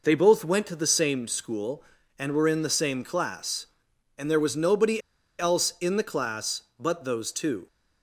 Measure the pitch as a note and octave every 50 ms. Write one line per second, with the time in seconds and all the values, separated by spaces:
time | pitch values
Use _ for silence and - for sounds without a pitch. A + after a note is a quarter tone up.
0 | _ D3+ D#3+ C#3 E3+ G#3 A3 G#3+ E3 D#3 F#3 G#3 G#3 - F3+ D3+ D#3+ D3 - -
1 | E3 D3 C#3 B2+ A#2+ A2 - - - - A2+ G#2 G#2 A#2 C#3+ D#3 - _ _ _
2 | _ _ _ - C#3 C#3+ C#3+ D3+ D#3 D#3+ D#3 D#3+ D#3 C#3 - - D#3+ C#3+ C3+ B2+
3 | A#2+ - - F3 D#3+ A2+ F#2 E2+ - - - - - _ _ _ _ _ _ _
4 | _ _ _ - C#3 D3+ D#3 D#3 D3+ D3 A#2+ D3+ D#3+ F3 G#3 G3+ A3 G#3+ A3 -
5 | - _ _ _ _ _ _ - F3 F3 F3 E3 - - - _ F3 F3 G3 G#3+
6 | G#3+ - - D3 B2+ A#2 A2 A2 G#2+ - - - _ _ _ - A#2+ D#3+ E3+ E3
7 | C3 C3 B2 A2+ G#2+ - - - - D#3 B2 F#2 E2+ _ _ _ _ _ _ _